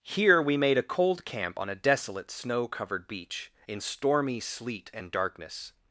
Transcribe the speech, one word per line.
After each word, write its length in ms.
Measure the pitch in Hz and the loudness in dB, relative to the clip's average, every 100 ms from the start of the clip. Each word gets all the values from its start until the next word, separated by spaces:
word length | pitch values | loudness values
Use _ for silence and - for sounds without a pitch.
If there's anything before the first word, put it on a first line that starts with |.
Here 380 | - 190 208 175 | -6 2 6 8
we 160 | 143 143 | 6 4
made 220 | 139 131 | 4 4
a 40 | |
cold 420 | - - 180 180 | 2 2 2 2
camp 340 | - 117 87 90 | -4 -6 -4 -4
on 120 | 98 | -6
a 60 | |
desolate 560 | 98 139 135 - 95 - | 0 2 2 0 -8 -10
snow 380 | - 123 120 120 | -10 -4 -2 -2
covered 400 | - 101 95 - | -6 -4 -6 -6
beach 420 | 101 87 - - _ - | -12 -8 -12 -12 _ -10
in 140 | 104 | -8
stormy 600 | - - 135 147 139 120 | -8 -2 2 2 0 -4
sleet 500 | - - 120 107 - | -8 -8 -8 -8 -10
and 180 | 110 90 | -12 -4
darkness. 600 | 95 92 - 78 - - _ _ | -2 -2 -4 -14 -14 -16 _ _